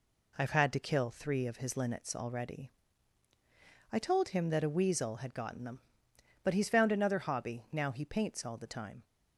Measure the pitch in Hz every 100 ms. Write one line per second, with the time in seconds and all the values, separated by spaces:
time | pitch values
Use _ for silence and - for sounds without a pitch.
0 | _ _ _ - 139 156 143 135 - 147
1 | 120 - 151 139 123 113 127 131 123 113
2 | - - 120 120 120 - 135 _ _ _
3 | _ _ _ _ _ _ - - _ 220
4 | - 381 370 185 165 156 151 156 190 170
5 | 113 110 123 127 113 - 123 127 _ _
6 | _ _ _ _ 190 185 202 226 220 208
7 | 202 190 - 131 120 117 - 156 143 120
8 | 147 220 214 - 120 113 117 123 104 123
9 | - _ _